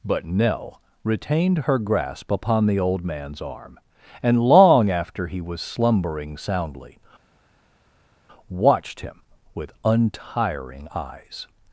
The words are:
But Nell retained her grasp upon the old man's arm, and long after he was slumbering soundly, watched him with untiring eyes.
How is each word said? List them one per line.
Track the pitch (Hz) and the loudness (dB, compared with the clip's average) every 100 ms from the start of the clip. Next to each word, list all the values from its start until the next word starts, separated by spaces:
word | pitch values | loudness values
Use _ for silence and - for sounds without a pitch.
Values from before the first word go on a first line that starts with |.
But | 104 87 | -2 -4
Nell | 82 92 113 80 120 - _ _ | -2 0 0 0 -8 -18 _ _
retained | 110 110 - 156 180 175 | -4 -4 -2 0 2 0
her | 143 131 | 0 -2
grasp | 104 101 67 71 - | 0 -2 -2 -10 -6
upon | 101 104 110 | -4 0 2
the | 107 98 | 4 2
old | 92 92 | 0 0
man's | 87 76 71 73 | -4 -8 -10 -10
arm, | 71 64 65 64 _ _ - - | -10 -12 -16 -20 _ _ -20 -4
and | 123 120 | 2 2
long | 120 165 190 135 104 | 6 8 8 8 4
after | 87 85 - 85 | 0 -4 -6 -6
he | 90 | -6
was | 87 85 | -6 -8
slumbering | - - 117 107 87 76 76 73 | -8 0 2 2 0 -6 -8 -10
soundly, | - 92 80 67 - - _ _ _ _ _ _ _ _ _ _ _ _ _ - _ | -6 -6 -6 -10 -18 -20 _ _ _ _ _ _ _ _ _ _ _ _ _ -20 _
watched | 90 120 110 - - | 2 2 2 -2 -12
him | - - _ _ _ | -14 -14 _ _ _
with | - 113 _ | -10 -10 _
untiring | 113 113 113 - - 123 107 71 65 67 76 | 2 4 2 0 -10 -4 -4 -4 -10 -14 -10
eyes. | - 67 64 - - - _ _ | -8 -8 -14 -18 -18 -20 _ _